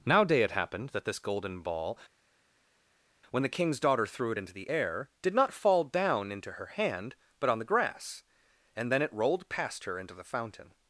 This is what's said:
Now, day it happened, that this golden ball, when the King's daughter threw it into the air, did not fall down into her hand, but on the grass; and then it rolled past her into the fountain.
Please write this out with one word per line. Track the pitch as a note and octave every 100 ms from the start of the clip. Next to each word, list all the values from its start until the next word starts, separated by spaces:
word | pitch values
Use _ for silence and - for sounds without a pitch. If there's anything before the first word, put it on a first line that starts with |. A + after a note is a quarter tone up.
Now, | - F#3+
day | F#3+ D3
it | G#2
happened, | G2 F2 F2+ C3+
that | G2+
this | - G2
golden | G#2 G2+ F#2+ F2+
ball, | F2 E2 E2 A#2 - _ _ _ _ _ _ _ _ _ _ _ _
when | B2
the | C3+ -
King's | E3+ C#3
daughter | D3 B2+ G#2
threw | - A#2
it | G#2+
into | F#2
the | F#2+ F#2+
air, | D#3 G2 G2 C#3 _
did | F#3+
not | G#3+ C4+
fall | - G#3 F#3
down | D3 F3+ G3 A#2+ G2+
into | G2+ G2+
her | - G2
hand, | - G#3 F#2 A2 - _ _
but | C3
on | A2+
the | A2+
grass; | A3 F3+ - - - _ _ _ _ _ -
and | A#2+
then | C3
it | D3
rolled | G#2+ A#2+ F3+ -
past | - D3+ -
her | - F2+
into | F#2+
the | F2+
fountain. | F2+ B2+ A2+ - - _